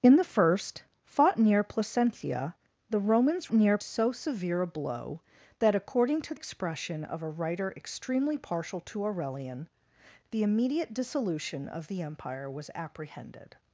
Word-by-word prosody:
In 250 +2 +12
the 350 - +7
first, 190 - +2 0.2
fought 295 +7 +5
near 210 -2 +6
Placentia, 210 - -1 0.3
the 215 -2 +2
Romans 245 - +3
near 210 -2 +6
so 230 +3 +1
severe 180 - -3
a 180 - +1
blow, 145 -2 -6 0.4
that, 215 -2 +6
according 245 - +2
to 310 - -7
expression 165 - -6
of 165 +2 -7
a 160 - -4
writer 170 +4 -3
extremely 275 +3 -2
partial 175 - -5
to 205 +4 -6
Aurelian, 140 -7 -5 0.6
the 220 -2 0
immediate 240 +7 +1
dissolution 195 - -3
of 165 -1 -9
the 190 0 -5
empire 140 -3 -8
was 145 +2 -9
apprehended. 155 -2 -11
200 Hz, 140 wpm, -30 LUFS, 160-240 Hz, 0.6 s, In